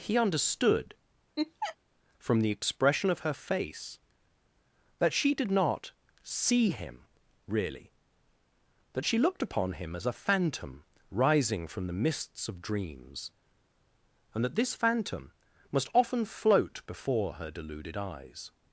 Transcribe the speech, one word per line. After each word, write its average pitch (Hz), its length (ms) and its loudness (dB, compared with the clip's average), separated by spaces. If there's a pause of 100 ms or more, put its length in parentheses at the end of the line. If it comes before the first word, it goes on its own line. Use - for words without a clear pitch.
He 208 160 0
understood, 202 760 2 (1200)
from 113 240 2
the 110 100 2
expression 143 600 0
of 170 100 -2
her 151 140 -4
face, - 640 -6 (1000)
that 170 140 2
she 285 220 2
did 214 160 -2
not 175 420 2 (300)
see 240 480 2
him, 76 340 -8 (420)
really, 90 460 -2 (1000)
that 131 100 -2
she - 160 2
looked 311 240 2
upon 92 300 0
him 82 240 -6
as 90 100 -4
a 123 60 2
phantom 156 720 -2 (260)
rising 110 560 2
from 92 220 -4
the 87 40 -2
mists - 560 -2
of 90 140 -10
dreams 71 720 -6 (1000)
and 117 120 0
that 123 100 -2
this 240 220 0
phantom 208 560 -2 (400)
must 139 200 0
often 240 320 2
float 196 640 2
before 104 480 -2
her 78 160 -8
deluded 78 460 -8
eyes. 73 560 -8 (220)